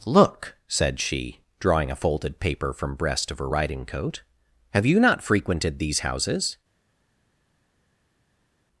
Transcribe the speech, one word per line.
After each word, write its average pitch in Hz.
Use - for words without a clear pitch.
"Look," -
said 67
she, -
drawing 78
a 69
folded 73
paper 71
from 69
breast 71
of 71
her 69
riding 71
coat. 87
"Have 101
you 175
not 247
frequented 85
these 76
houses?" 71